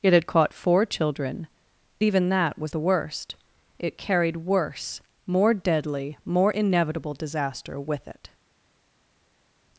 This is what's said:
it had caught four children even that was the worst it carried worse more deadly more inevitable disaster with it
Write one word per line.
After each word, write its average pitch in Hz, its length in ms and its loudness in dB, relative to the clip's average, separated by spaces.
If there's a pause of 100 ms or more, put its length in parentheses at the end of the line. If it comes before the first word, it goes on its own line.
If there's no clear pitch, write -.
it 190 120 4
had 170 140 4
caught - 260 2
four 185 320 2
children 151 600 -4 (560)
even 185 260 2
that 185 280 0
was 156 180 -6
the 165 80 -4
worst 165 560 -2 (440)
it 170 180 -4
carried 170 400 0
worse 165 640 -4 (260)
more 190 260 4
deadly 151 720 -2
more 180 260 2
inevitable 165 640 0
disaster 147 680 -6
with 143 280 -6
it - 220 -18 (1500)